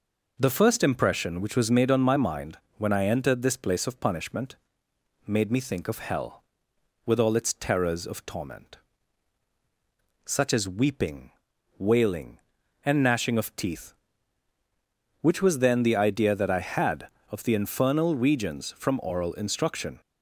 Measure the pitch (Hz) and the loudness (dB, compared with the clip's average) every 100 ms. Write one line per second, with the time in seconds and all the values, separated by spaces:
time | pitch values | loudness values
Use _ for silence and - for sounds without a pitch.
0 | _ _ _ - 131 - 220 - 151 123 | _ _ _ -2 0 4 4 4 0 2
1 | 101 85 90 87 104 127 110 123 127 131 | 2 0 -4 -4 -2 0 4 4 4 4
2 | 127 139 101 76 73 - _ _ 104 101 | 4 2 0 -2 -10 -14 _ _ 0 2
3 | 98 123 131 127 127 - 98 92 - - | 2 2 0 0 0 -2 -2 -2 -2 -2
4 | 113 82 - - 131 - _ _ _ _ | -4 -2 -6 -8 -8 -12 _ _ _ _
5 | _ _ - 104 107 127 131 90 98 - | _ _ -4 0 0 -2 -2 -6 -6 -8
6 | - 80 60 - _ _ _ _ _ _ | -6 -6 -6 -12 _ _ _ _ _ _
7 | - 113 110 113 - - - 95 87 85 | 0 2 4 2 -2 -6 -2 0 0 -2
8 | 95 110 - 85 71 53 - - _ _ | -6 -12 -10 -10 -10 -14 -20 -20 _ _
9 | _ _ _ _ _ _ _ _ _ _ | _ _ _ _ _ _ _ _ _ _
10 | _ _ - - 139 120 95 95 143 139 | _ _ -6 -4 0 0 -2 0 0 0
11 | 85 69 64 _ _ _ _ _ 98 120 | -4 -4 -18 _ _ _ _ _ 2 4
12 | 110 85 62 57 _ _ _ _ 143 147 | 2 -2 -10 -20 _ _ _ _ 0 2
13 | 131 120 - 117 - - 98 80 - _ | 2 2 0 -2 -2 -6 -6 -6 -14 _
14 | _ _ _ _ _ _ _ _ _ _ | _ _ _ _ _ _ _ _ _ _
15 | _ _ 151 - 190 143 127 123 117 104 | _ _ 0 2 0 4 2 4 2 4
16 | 104 101 104 101 95 92 - - 143 78 | 2 4 2 2 0 0 -2 -2 -2 -2
17 | - _ _ 107 - 107 101 - 131 151 | -10 _ _ -6 -2 0 -2 0 0 2
18 | 170 143 131 143 95 71 - - - 135 | 0 0 0 0 -2 -6 -12 -4 -2 -2
19 | 92 90 87 - 104 - 160 - 78 - | -4 -4 -4 -4 -6 -4 -4 -4 -10 -10
20 | _ _ | _ _